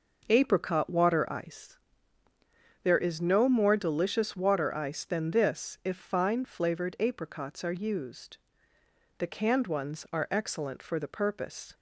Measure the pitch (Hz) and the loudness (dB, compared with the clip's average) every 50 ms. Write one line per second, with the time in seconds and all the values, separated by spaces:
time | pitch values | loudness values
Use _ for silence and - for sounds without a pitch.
0 | _ _ _ _ _ - 214 254 269 - 202 160 - - 175 156 - - 175 170 | _ _ _ _ _ 4 4 4 6 4 2 0 2 0 0 0 0 0 2 4
1 | 175 175 165 156 135 - 143 123 - - - - - - - _ _ _ _ _ | 4 4 4 2 0 0 -4 -8 -8 -12 -16 -18 -20 -20 -20 _ _ _ _ _
2 | _ _ _ _ _ _ _ _ _ _ _ _ _ _ _ _ _ 185 175 - | _ _ _ _ _ _ _ _ _ _ _ _ _ _ _ _ _ 4 4 4
3 | - 175 160 156 170 175 190 208 240 269 254 226 208 202 208 208 208 165 151 151 | 4 0 -2 -2 2 4 4 4 6 4 4 4 6 4 4 4 2 -2 0 0
4 | 180 196 - 226 214 - - 180 185 196 202 180 156 - - 156 151 139 156 - | 0 0 0 -2 -2 -2 -4 0 2 2 2 2 0 -2 -2 -2 -4 -4 -6 -8
5 | - _ 175 165 160 160 170 226 220 156 139 - - - - _ _ 185 180 - | -6 _ -2 -2 -2 0 2 4 2 2 0 -2 -10 -14 -14 _ _ -6 -6 -6
6 | - - - 180 180 196 226 247 254 - - - 170 170 170 165 175 180 - - | -6 -2 0 0 2 0 0 -2 -4 -8 -4 -2 0 0 0 -2 -4 -6 -2 0
7 | 220 247 240 - 160 - - - 143 139 - - - 170 180 175 208 220 208 180 | -2 -2 -2 -4 -12 -10 -8 -8 -8 -8 -8 -6 -6 -4 -4 -4 -4 -4 -4 -4
8 | 135 123 - - - - - _ _ _ _ _ _ _ _ _ _ _ _ _ | -6 -8 -12 -16 -18 -20 -20 _ _ _ _ _ _ _ _ _ _ _ _ _
9 | _ _ _ _ 175 170 - - 220 220 247 269 240 190 160 143 135 143 156 - | _ _ _ _ -6 -6 -4 -2 0 2 2 2 2 0 -2 -2 -2 -4 -6 -8
10 | - - - 160 - - - 208 214 - - - 147 135 - - - - 170 160 | -10 -6 -4 -4 -2 0 -2 -2 -2 -4 -6 -6 -6 -6 -6 -10 -8 -6 -4 -4
11 | 147 - - - 208 208 208 - - - - - - - - _ | -4 -6 -4 -2 -2 -2 0 -4 -8 -8 -8 -16 -16 -18 -20 _